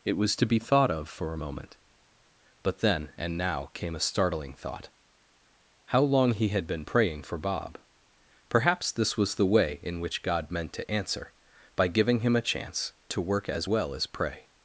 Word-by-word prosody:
It -, -, 0 dB
was 105 Hz, 0 st, +3 dB
to -, -, +4 dB
be 115 Hz, 0 st, +3 dB
thought 135 Hz, +3 st, +5 dB
of 80 Hz, -2 st, -4 dB
for 80 Hz, -, -6 dB
a -, -, -7 dB
moment. 75 Hz, -3 st, -9 dB, 0.9 s
But -, -, -1 dB
then 75 Hz, -2 st, +1 dB
and 85 Hz, 0 st, -4 dB
now 85 Hz, -7 st, -2 dB
came 85 Hz, -1 st, -6 dB
a -, -, -7 dB
startling 80 Hz, -6 st, 0 dB
thought. -, -, -10 dB, 1.0 s
How 125 Hz, -, +4 dB
long 135 Hz, -3 st, +5 dB
he 110 Hz, -1 st, +1 dB
had 100 Hz, -4 st, -1 dB
been 80 Hz, -2 st, -4 dB
praying 90 Hz, -10 st, +2 dB
for 85 Hz, -, -6 dB
Bob! 95 Hz, +4 st, -4 dB, 0.7 s
Perhaps 175 Hz, +1 st, +3 dB
this 110 Hz, -2 st, 0 dB
was 100 Hz, -2 st, +2 dB
the 100 Hz, -, +3 dB
way 95 Hz, -8 st, +4 dB
in 85 Hz, -1 st, -5 dB
which 85 Hz, -, -3 dB
God 85 Hz, -2 st, -1 dB
meant 85 Hz, -3 st, -4 dB
to -, -, -8 dB
answer, 105 Hz, -2 st, -2 dB, 0.4 s
by 95 Hz, -, +5 dB
giving 110 Hz, +5 st, +3 dB
him 120 Hz, 0 st, +3 dB
a 120 Hz, -, +4 dB
chance 115 Hz, -, -2 dB, 0.2 s
to -, -, -2 dB
work 100 Hz, +2 st, -1 dB
as 85 Hz, +3 st, -2 dB
well 100 Hz, -8 st, 0 dB
as -, -, -1 dB
pray. -, -, -5 dB
95 Hz, 195 wpm, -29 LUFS, 80-110 Hz, 1.0 s, thought